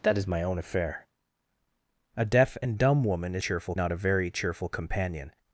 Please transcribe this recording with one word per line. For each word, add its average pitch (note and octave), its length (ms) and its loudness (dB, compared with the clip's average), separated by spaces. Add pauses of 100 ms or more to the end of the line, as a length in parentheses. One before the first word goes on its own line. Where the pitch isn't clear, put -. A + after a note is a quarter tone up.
"That G#3+ 140 4
is F#2+ 100 0
my F2 140 0
own F2+ 160 -2
affair." E2+ 500 -4 (1080)
"A A2+ 80 0
deaf B2 360 4
and A#2 160 -2
dumb C3+ 260 4
woman F2+ 320 -2
is F#2+ 80 -2
cheerful F2+ 380 -4
not F2 180 0
a F2 60 -2
very F#2+ 340 2
cheerful F2 380 -4
companion!" E2 640 -4 (220)